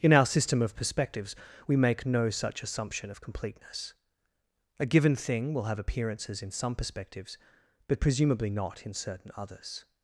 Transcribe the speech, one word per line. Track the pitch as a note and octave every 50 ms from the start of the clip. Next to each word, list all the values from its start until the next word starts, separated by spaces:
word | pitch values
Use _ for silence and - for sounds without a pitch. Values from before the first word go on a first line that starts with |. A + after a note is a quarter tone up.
In | - D#3+ D#3
our | C#3 C3
system | - - D#3 - - C#3 B2 A#2
of | G#2+ -
perspectives, | - G#2 - - - C#3 - - A2 G2 G2 - - - - - - -
we | - C#3+
make | C3+ C3 A#2+ A#2 - -
no | C3 B2 A#2+ A#2 A2+
such | G#2 - - A2 - - -
assumption | - - - A2 G2+ - - - G2+
of | G2+ -
completeness. | - - G#2 - - G#2 G2 _ - - - - - - - _ _ _ _ _ _ _ _ _ _ _ _ _ _ _ _
A | - C#3+
given | A#2+ - D#3+ D3 D#3 C#3
thing | - - - B2 A2+ A#2+ D3
will | D#3 C3
have | G#2 A2 G#2+ G#2+
appearances | G2+ - - B2+ A#2 A2+ G#2 G#2+ - - G#2 -
in | G#2 G2
some | - - - A#2+ A#2+
perspectives, | - A#2+ - - G#2 F#2+ _ - G2 F#2+ - - _ _ _ _ _ _ _ _ _ _
but | - C#3+ -
presumably | - D3+ C3 B2+ D3+ D3 C3 G#2+ A#2 G#2
not | G2+ G#2 G2 F2 - - -
in | A2
certain | G2 - - G#2+ F#2+ F2+ _ - -
others. | - G2+ F#2 F#2 - - - - - - _ _ _